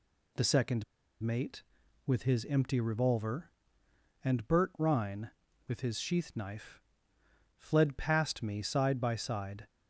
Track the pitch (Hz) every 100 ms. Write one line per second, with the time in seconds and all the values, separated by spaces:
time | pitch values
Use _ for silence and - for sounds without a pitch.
0 | _ _ _ - 123 143 120 117 104 _
1 | _ _ 113 117 151 - _ _ _ _
2 | - 127 135 123 120 139 127 127 113 110
3 | 127 117 110 131 - _ _ _ _ _
4 | _ _ 131 127 107 165 185 - 156 135
5 | 101 101 107 _ _ _ - 120 123 110
6 | - 175 - - 98 107 - - _ _
7 | _ _ _ _ _ _ - 156 156 131
8 | - 156 156 - 107 104 104 139 135 135
9 | 120 113 - 107 98 101 - _